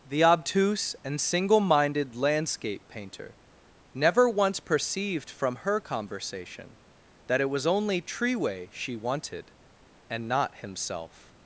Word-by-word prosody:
The 145 Hz, +4 st, +1 dB
obtuse 195 Hz, +5 st, +4 dB
and 145 Hz, +2 st, -4 dB
single 195 Hz, +5 st, +4 dB
minded 145 Hz, -, +2 dB
landscape 145 Hz, -5 st, -1 dB
painter 100 Hz, -4 st, -14 dB, 0.6 s
never 170 Hz, -, +5 dB
once 200 Hz, -4 st, +1 dB
perceived 175 Hz, +2 st, -2 dB
from 125 Hz, -2 st, -3 dB
her 200 Hz, +6 st, 0 dB
conversation 100 Hz, -, -8 dB, 0.5 s
that 130 Hz, +2 st, +2 dB
it 135 Hz, -, +1 dB
was 140 Hz, +2 st, -2 dB
only 195 Hz, 0 st, +1 dB
Trewe 180 Hz, -, -2 dB
she 125 Hz, -4 st, -6 dB
wanted, 125 Hz, +6 st, -6 dB, 0.6 s
and 115 Hz, 0 st, -5 dB
not 130 Hz, +4 st, 0 dB
himself. 90 Hz, -4 st, -8 dB
145 Hz, 120 wpm, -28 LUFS, 125-195 Hz, 0.6 s, never